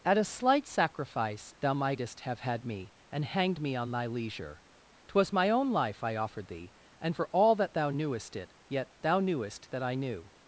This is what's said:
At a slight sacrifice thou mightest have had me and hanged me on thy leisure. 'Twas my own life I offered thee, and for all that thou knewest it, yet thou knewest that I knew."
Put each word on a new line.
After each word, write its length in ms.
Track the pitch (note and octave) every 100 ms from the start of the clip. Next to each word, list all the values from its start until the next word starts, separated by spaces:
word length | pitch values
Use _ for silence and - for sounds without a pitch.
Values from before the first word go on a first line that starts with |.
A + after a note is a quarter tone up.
At 140 | F3+ G3+
a 60 |
slight 420 | G#3 - B3+ C#4+
sacrifice 880 | - - D#3+ - C#3 B2+ A2 G#2+ - -
thou 160 | C#3+
mightest 460 | C#3 C3+ C3 A#2+ -
have 180 | C3 B2
had 260 | B2+ A#2+
me 260 | A#2+ G#2 F#2 - -
and 120 | D3
hanged 380 | C3+ G3 F#3 D#3+
me 140 | D3
on 160 | B2+ A#2+
thy 160 | A#2+ A#2+
leisure. 560 | A#2+ A2+ G2+ D#2 D2+ - - - - -
'Twas 240 | G3 F#3+
my 180 | G3 F#3+
own 220 | A#3 C#4
life 320 | F#3+ A#2 G#2
I 120 | A#2
offered 320 | A2 A2 - F#2+
thee, 260 | F2 F2+ - - -
and 160 | E3
for 140 | F3 D#3
all 260 | F3 A3 G#3+
that 160 | F#3+
thou 160 | E3 D3
knewest 480 | C#3 D#3 A#2 - G#2+
it, 160 | F2+ - -
yet 240 | C3+ B2+ -
thou 180 | D#3 F#3
knewest 520 | F#3+ D#3 G#2 - -
that 120 | C3
I 120 | B2+
knew." 360 | C3 C3+ G2 G2 -